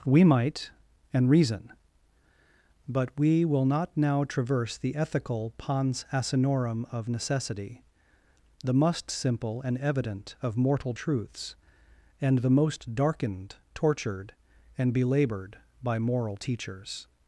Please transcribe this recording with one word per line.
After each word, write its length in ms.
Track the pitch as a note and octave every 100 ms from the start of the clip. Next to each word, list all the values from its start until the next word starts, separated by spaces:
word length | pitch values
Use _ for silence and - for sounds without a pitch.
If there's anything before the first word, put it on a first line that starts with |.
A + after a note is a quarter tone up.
"We 180 | C3+ C#3+
might, 480 | F#3 C3 B2+ - - _ _ _ _
and 160 | C3 B2+
reason. 420 | D#3 C3+ G2+ A#2 - _ _ _ _ _ _ _ _ _ _ -
But 300 | C3 B2+ -
we 280 | D3+ D#3+
will 200 | E3+ C#3+
not 300 | C3+ D3 F3+
now 280 | - D3 C#3+
traverse 540 | C#3 - B2 C3 A2+ -
the 180 | C3
ethical 580 | D3 D#3 C#3 - A#2 A2+ -
pons 480 | - C3+ C3+ B2 -
asinorum 720 | C3+ A#2+ C3 C3 C3+ A#2+ A2+ A#2+
of 160 | A#2+ A2
necessity 760 | A#2 - C3+ - G2+ G2+ A#2+ _ _ _ _ _ _ _ _
the 100 | B2
must 360 | C3 D#3+ E3 -
simple 520 | - C3 A#2 A2+ A2+
and 140 | C3 B2
evident 560 | C#3+ C3+ A2+ G2 - -
of 160 | A#2+ A2
mortal 360 | B2+ C#3 C3
truths, 640 | A2+ - C3 - - - - _ _ _ - _ _
and 180 | C#3 C3
the 100 | B2+
most 460 | C3 D#3 - A#2+
darkened, 600 | A2+ C#3+ - A#2+ F#2+ G2 - _
tortured, 600 | - D#3 D3 A#2 F#2+ G2+ _ _ _ _ -
and 160 | B2+
belabored 640 | B2 B2 C#3 C#3 G2+ F#2+ - _ _
by 180 | B2 A2+
moral 360 | A2+ B2 A2
teachers. 720 | G2 - A#2+ - F#2+ G#2 - - _